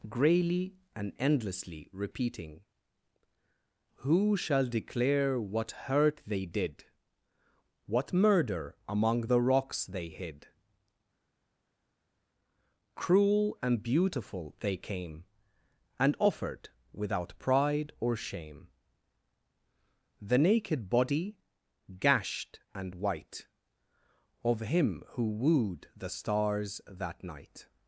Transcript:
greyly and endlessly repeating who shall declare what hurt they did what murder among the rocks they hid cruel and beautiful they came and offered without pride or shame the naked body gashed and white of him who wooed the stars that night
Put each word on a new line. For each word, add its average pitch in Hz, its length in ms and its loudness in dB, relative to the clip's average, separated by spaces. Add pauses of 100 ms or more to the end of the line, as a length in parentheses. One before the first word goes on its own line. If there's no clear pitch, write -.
greyly 175 640 2 (220)
and 101 240 -6
endlessly 104 720 -2
repeating 95 680 -6 (1400)
who 196 320 4
shall 135 300 0
declare 127 720 0
what 107 320 -4
hurt 147 540 0
they 98 220 -2
did 87 380 -4 (1000)
what 113 260 -2
murder 156 640 2 (120)
among 113 400 2
the 123 160 4
rocks 131 440 0
they 90 220 -6
hid 82 400 -10 (2500)
cruel 202 680 4
and 123 220 0
beautiful 117 760 -2
they 101 140 0
came 87 500 -8 (720)
and 139 180 4
offered 92 520 0 (220)
without 98 460 -4
pride 147 640 0
or 117 160 0
shame 78 540 -10 (1500)
the 110 200 2
naked 160 500 2
body 143 480 0 (640)
gashed - 580 0 (160)
and 95 220 -6
white 92 520 -4 (960)
of 117 180 0
him 110 480 0
who 117 200 -2
wooed 110 680 0
the 95 160 -8
stars 104 760 -2
that 90 380 -8
night - 440 -14 (180)